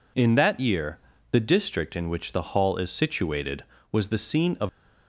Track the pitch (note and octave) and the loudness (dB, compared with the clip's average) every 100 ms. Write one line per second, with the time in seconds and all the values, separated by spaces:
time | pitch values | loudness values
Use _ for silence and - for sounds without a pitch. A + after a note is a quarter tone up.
0 | _ B2+ A#2+ A#2 F3 D#3+ B2+ F2+ D2+ D#2 | _ 2 4 6 2 2 0 0 -2 -8
1 | _ _ _ A#2+ A2 F#3+ - - D#2 F2 | _ _ _ 0 4 0 2 -4 -4 -4
2 | E2+ E2+ - F#2 E2+ G2+ F#2+ F#2 F#2 - | -4 -4 -4 -6 0 2 2 0 -4 -2
3 | D#3 - E2+ D2 C#2 D2 - - _ A2 | -2 -2 -2 -2 -4 -8 -10 -20 _ -2
4 | G2 A2 - D#3 F3 - G2+ _ _ _ | 0 -4 0 0 0 -2 -6 _ _ _